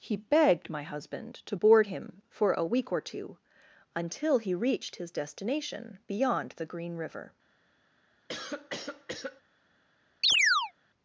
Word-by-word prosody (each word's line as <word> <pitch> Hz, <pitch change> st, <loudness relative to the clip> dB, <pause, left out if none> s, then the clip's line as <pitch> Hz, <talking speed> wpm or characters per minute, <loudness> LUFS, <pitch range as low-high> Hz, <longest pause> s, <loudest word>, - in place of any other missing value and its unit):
He 215 Hz, -, -3 dB
begged 220 Hz, -, +3 dB
my 150 Hz, -3 st, -6 dB
husband 150 Hz, +11 st, -10 dB
to 205 Hz, -, -5 dB
board 215 Hz, +2 st, +7 dB
him 190 Hz, 0 st, -10 dB
for 205 Hz, -2 st, +1 dB
a 165 Hz, -, -1 dB
week 245 Hz, +10 st, -1 dB
or -, -, +1 dB
two -, -, -10 dB, 0.6 s
until 245 Hz, -, 0 dB
he 195 Hz, -5 st, -3 dB
reached 235 Hz, +9 st, -2 dB
his 175 Hz, -2 st, -9 dB
destination 225 Hz, -, -6 dB
beyond 240 Hz, +4 st, -1 dB
the 165 Hz, -, -6 dB
Green 170 Hz, +1 st, -9 dB
river. 160 Hz, -1 st, -9 dB
200 Hz, 115 wpm, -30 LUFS, 170-240 Hz, 0.6 s, board